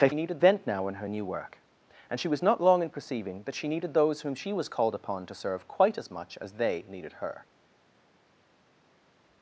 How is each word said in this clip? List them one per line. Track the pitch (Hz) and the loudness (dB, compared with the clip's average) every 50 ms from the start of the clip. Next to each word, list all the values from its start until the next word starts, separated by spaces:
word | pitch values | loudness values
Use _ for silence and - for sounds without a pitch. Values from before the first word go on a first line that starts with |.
They | 139 139 147 | 6 4 4
needed | 151 165 165 175 | 2 -2 -4 0
vent | 139 170 185 208 202 - | 6 6 6 6 6 0
now | 123 104 95 95 | -2 -2 0 -2
in | 98 98 | -2 -4
her | 98 104 | -4 -6
new | 101 104 107 104 | -4 -4 -4 -4
work, | 92 90 82 73 - - - _ _ _ _ _ _ - - - - | -4 -6 -6 -8 -10 -16 -20 _ _ _ _ _ _ -20 -20 -8 -8
and | 120 123 | -6 -4
she | - 170 | 0 -2
was | 151 143 | 0 2
not | 175 190 240 - | 2 2 2 4
long | 170 185 185 180 | 6 6 6 6
in | 170 156 | 2 -2
perceiving | - 143 - - 135 117 98 95 92 98 | -6 -10 -8 -4 -6 -4 -4 -6 -8 -6
that | 104 - | -8 -8
she | 131 - - | -8 -4 -4
needed | 147 156 165 180 165 | -2 -2 -2 -4 2
those | 139 165 151 156 151 147 | 4 4 4 4 2 -2
whom | - 147 | -4 -6
she | 131 - - 196 | -6 -4 -6 -4
was | 208 185 151 - | -4 -4 -4 -4
called | - - 117 113 104 | 0 0 2 2 0
upon | 101 - - 101 92 92 | -2 -6 -6 -6 -6 -6
to | - 101 | -10 -12
serve | - - 98 95 92 - | -6 -4 -4 -4 -4 -6
quite | - - - 185 220 220 - | -14 4 4 4 4 4 -4
as | - - | -10 -8
much | 95 85 87 _ - - | -10 -10 -10 _ -10 -10
as | - 98 | -10 -10
they | 101 107 120 107 90 85 - | -2 0 0 0 0 -2 -6
needed | 92 98 92 80 76 - | -10 -12 -12 -12 -12 -10
her. | - 98 85 - - - _ _ _ _ _ _ _ _ _ _ _ _ _ _ _ _ _ _ _ _ _ _ _ _ _ _ _ _ _ _ _ _ _ _ _ _ _ _ _ | -8 -8 -8 -8 -10 -16 _ _ _ _ _ _ _ _ _ _ _ _ _ _ _ _ _ _ _ _ _ _ _ _ _ _ _ _ _ _ _ _ _ _ _ _ _ _ _